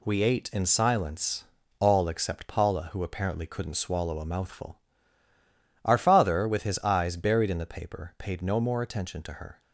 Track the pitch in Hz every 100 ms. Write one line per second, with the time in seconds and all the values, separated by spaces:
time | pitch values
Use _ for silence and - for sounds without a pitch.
0 | 107 101 107 127 - 104 90 - 113 117
1 | 78 80 - - - _ _ _ 101 98
2 | 85 80 - - - - 104 90 82 95
3 | - - 95 82 80 - 82 76 - 90
4 | 85 78 78 90 92 - 82 - _ _
5 | _ _ _ _ _ _ _ _ - 120
6 | - 190 101 85 110 107 107 92 104 92
7 | 87 85 104 113 104 87 82 - - -
8 | 80 _ - 87 92 107 120 123 120 110
9 | 90 85 80 - - - _